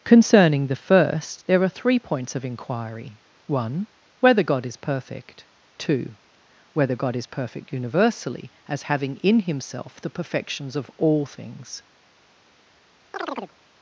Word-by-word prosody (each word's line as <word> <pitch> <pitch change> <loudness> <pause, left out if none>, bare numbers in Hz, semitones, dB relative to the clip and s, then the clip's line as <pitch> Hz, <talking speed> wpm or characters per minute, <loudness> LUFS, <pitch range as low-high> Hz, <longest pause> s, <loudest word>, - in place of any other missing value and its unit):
Concerning 200 - +8
the 135 - -2
first 155 -1 +2
there 185 +1 +5
are 190 - +3
three 250 +7 +1
points 140 - -6
of 135 - -5
inquiry: 115 -2 -9 0.3
one, 140 - -3 0.3
Whether 255 -7 +7
God 135 -4 -1
is 125 - -8
perfect? 135 -4 -8 0.3
Two, - - -3 0.6
Whether 135 -4 +1
God 125 0 -3
is 120 -1 -6
perfect 130 +1 -9
universally, 190 - -1 0.2
as 145 -2 -5
having 140 -2 -2
in 215 +6 +4
Himself 135 - -8
the 170 - -7
perfections 145 -5 -6
of 130 -5 -5
all 155 -2 +2
things? - - -14
145 Hz, 125 wpm, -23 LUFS, 130-180 Hz, 0.6 s, Concerning